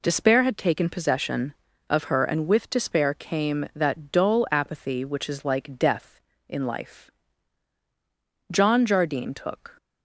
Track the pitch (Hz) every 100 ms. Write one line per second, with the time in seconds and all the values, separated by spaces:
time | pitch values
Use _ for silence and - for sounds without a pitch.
0 | - - - 233 254 226 185 160 170 -
1 | 156 135 - 123 131 - _ _ _ 151
2 | - 135 131 160 156 220 - 247 - 160
3 | 143 143 - 160 151 147 143 147 147 156
4 | 143 175 196 226 233 151 139 151 - 127
5 | 135 143 - 143 143 135 - 127 156 107
6 | - _ _ _ _ 143 127 - - -
7 | - _ _ _ _ _ _ _ _ _
8 | _ _ _ _ _ 185 202 247 226 196
9 | 165 135 - 139 - - - - _ _